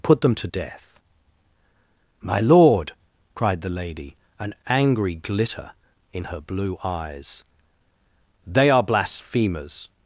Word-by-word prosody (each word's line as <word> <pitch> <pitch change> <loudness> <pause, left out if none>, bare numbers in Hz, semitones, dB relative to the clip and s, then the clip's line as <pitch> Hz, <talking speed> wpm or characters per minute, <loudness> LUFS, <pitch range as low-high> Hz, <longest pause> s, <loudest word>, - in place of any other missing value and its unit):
"Put 155 -2 +5
them 140 -6 +3
to - - -4
death, - - -10 1.2
my 95 +2 -2
lord!" 120 - +6 0.4
cried 95 -5 -1
the 95 - -7
lady, 85 -5 -9 0.2
an 105 -1 -8
angry 125 -9 +1
glitter 105 +7 -4 0.4
in 90 -2 -8
her 85 -1 -9
blue 95 +4 -6
eyes," 80 -6 -7 1.0
they 135 +11 +4
are 130 -3 +6
blasphemers 100 -6 -2
95 Hz, 115 wpm, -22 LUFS, 85-115 Hz, 1.2 s, lord